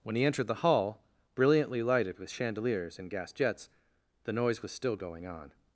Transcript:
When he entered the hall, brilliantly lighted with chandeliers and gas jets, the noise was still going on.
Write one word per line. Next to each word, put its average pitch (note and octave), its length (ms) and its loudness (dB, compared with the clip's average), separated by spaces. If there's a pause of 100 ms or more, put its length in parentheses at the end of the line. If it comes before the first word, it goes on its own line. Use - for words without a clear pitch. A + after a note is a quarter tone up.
When A2 120 -4
he B2 100 4
entered C#3 220 0
the A2+ 160 -2
hall, A2 400 2 (320)
brilliantly C3 480 4
lighted A#2 340 2
with F#2+ 140 -12
chandeliers G#2+ 680 -2
and F#2 140 -10
gas F#2 200 -6
jets, - 380 -2 (540)
the A2 100 -4
noise A#2 280 0
was G2+ 100 -8
still B2 240 -4
going F2 300 -8
on. D#2+ 280 -12 (220)